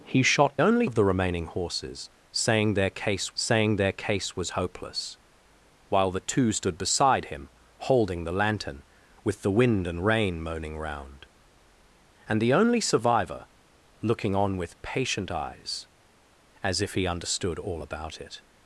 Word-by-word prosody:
He 130 - +3
shot 140 +2 +5
only 235 +4 +5
of - - -2
the 110 - +5
remaining 90 -3 0
horses, 85 0 -6 0.2
saying 110 -2 +3
their 95 -1 +2
case 100 -1 -3
saying 110 -2 +3
their 100 -1 +2
case 100 -5 -3
was - - -4
hopeless, - - -5 0.7
while 95 -1 +3
the 95 0 -4
Two 125 -6 +1
stood 105 - -2
beside - - +4
him - - -12 0.3
holding 105 -10 +1
the 85 - -6
lantern, 100 -7 -2 0.4
with - - -2
the 100 - 0
wind 110 -3 +4
and 85 +1 -5
rain 105 -7 +2
moaning 80 -1 -8
round, 75 -3 -10 1.0
and 105 +1 +1
the 120 +3 +4
only 235 +4 +5
survivor 120 - +1 0.5
looking 110 -2 -1
on 100 0 +1
with 85 -2 -8
patient - - -2
eyes, - - -6 0.8
as 95 +1 0
if 100 - -3
he 95 -2 -1
understood 85 -1 -2
all - - -7
about - - -10
it. - - -14
100 Hz, 150 wpm, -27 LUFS, 90-110 Hz, 1.0 s, shot